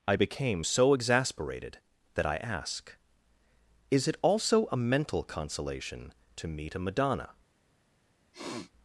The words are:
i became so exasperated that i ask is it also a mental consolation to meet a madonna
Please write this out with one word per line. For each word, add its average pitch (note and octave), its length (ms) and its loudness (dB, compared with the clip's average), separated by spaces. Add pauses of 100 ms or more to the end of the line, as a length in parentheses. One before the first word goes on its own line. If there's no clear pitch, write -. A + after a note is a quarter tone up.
i G2+ 80 4
became G2 500 2
so B2+ 320 6
exasperated G#2+ 840 0 (380)
that D#2+ 100 0
i D2+ 120 0
ask - 600 -8 (920)
is C#3 180 2
it - 140 -4
also A3 500 4
a B2+ 40 0
mental B2 480 0
consolation C#2 880 -6 (240)
to - 120 -8
meet D#2 280 -6
a F#2 40 -4
madonna G2+ 560 -2 (1500)